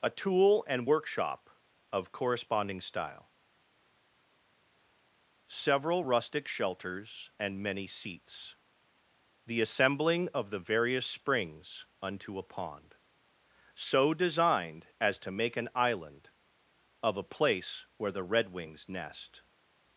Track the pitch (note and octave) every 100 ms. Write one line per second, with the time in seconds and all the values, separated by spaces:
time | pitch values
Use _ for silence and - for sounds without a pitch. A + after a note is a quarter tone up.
0 | B2 - G3 F#3 G3 G#3 - B2+ A#2+ D3+
1 | D#3 - E2 C2 _ _ _ _ _ G2+
2 | F2 - B2 A#2+ - A2 G2+ F#2 - -
3 | D#2 D2 - _ _ _ _ _ _ _
4 | _ _ _ _ _ _ _ _ _ _
5 | _ _ _ _ _ - - C#3 D3+ F3
6 | C#3+ A#2+ - D3 C#3+ - G2+ F2+ F#2 F#2
7 | G#2+ - - _ G#2 G2 G#2 G2 F#2+ -
8 | A2 E2+ - - - - _ _ _ _
9 | _ _ _ _ - A#2 A2 - C3+ C#3
10 | D#3+ E3+ F3+ C#3 G2+ G2+ E2+ A2 A#2 B2+
11 | B2 - - B2+ F2 D2+ - - - _
12 | F#2+ G2 - F#2+ F#2 - E2+ D2 D2 -
13 | _ _ _ _ _ _ _ - - C3+
14 | C#3+ D#3+ F3 D3+ E3+ B2 E2+ D#2 - _
15 | G#2+ F#2+ G2 G2 A#2 A#2+ A#2 B2 B2 G#2
16 | D#2 C#2+ - _ _ _ _ _ _ _
17 | A2+ G2 F#2 - D3 G2 - - - _
18 | G#2 F#2+ F2+ A2+ G2+ F2+ D#2+ D#2 - F#2
19 | D2+ - - - _ _ _ _ _